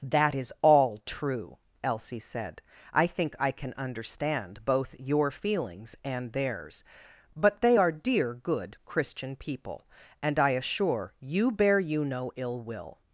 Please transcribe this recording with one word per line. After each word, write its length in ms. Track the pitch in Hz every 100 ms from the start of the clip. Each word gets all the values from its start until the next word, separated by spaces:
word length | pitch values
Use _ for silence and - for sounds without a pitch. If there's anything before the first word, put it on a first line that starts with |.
"That 300 | 135 147 151
is 180 | 139 123 -
all 340 | 160 147 131 107
true," 540 | - - 143 127 87 62 _ _
Elsie 360 | 135 110 - 117
said, 440 | - 120 98 - _ - -
"I 140 | -
think 300 | 175 - 160 -
I 140 | 139
can 240 | - 131 -
understand 880 | 131 113 110 - 147 143 92 107
both 340 | 110 131 131 -
your 300 | 131 147 143
feelings 680 | - 208 202 113 87 113 -
and 300 | 139 127 123
theirs, 500 | 127 135 101 76 - - - - - _
but 260 | - 202 202
they 160 | 240 240
are 160 | 175
dear 400 | 156 247 240 123
good 460 | 123 175 131 95 - -
Christian 500 | 170 139 - 135 139
people, 460 | - 135 - 73 _ - - _
and 160 | 151 147
I 120 | 139
assure 600 | 127 - - 190 117 95 _
you 320 | 131 175 240
bear 260 | 202 202 202
you 280 | 165 151 143
no 260 | 127 127
ill 280 | - 123 123
will." 360 | 113 110 82 - _